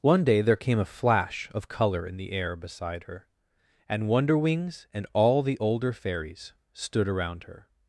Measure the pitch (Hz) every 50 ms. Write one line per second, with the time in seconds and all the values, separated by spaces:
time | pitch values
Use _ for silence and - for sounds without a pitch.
0 | - 139 175 190 175 131 110 104 104 113 110 - - 127 120 107 95 - - -
1 | - 120 113 101 90 - - - - - - 107 - _ - - 113 104 92 85
2 | 82 90 92 92 95 92 95 95 90 87 87 85 87 87 - - 92 85 85 87
3 | - - 87 - _ _ _ _ _ _ _ _ _ _ _ _ _ - 104 107
4 | 107 107 113 127 139 143 156 151 151 160 160 165 175 180 - - - _ - 104
5 | 95 - _ 104 107 117 127 143 139 135 131 - 107 107 113 117 123 127 117 -
6 | - 101 87 85 78 78 85 - - - _ _ _ _ _ - - - - 113
7 | 101 98 98 92 87 85 85 87 - - - - _ _ _ _ _